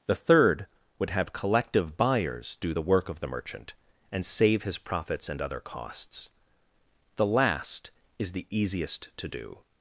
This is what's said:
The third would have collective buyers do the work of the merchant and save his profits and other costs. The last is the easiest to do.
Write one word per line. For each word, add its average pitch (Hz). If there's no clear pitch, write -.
The -
third 113
would 90
have 92
collective 101
buyers 90
do 85
the 80
work 92
of 78
the 80
merchant -
and 92
save 110
his 92
profits -
and 71
other 69
costs. -
The 110
last 104
is 98
the 90
easiest 98
to 95
do. 57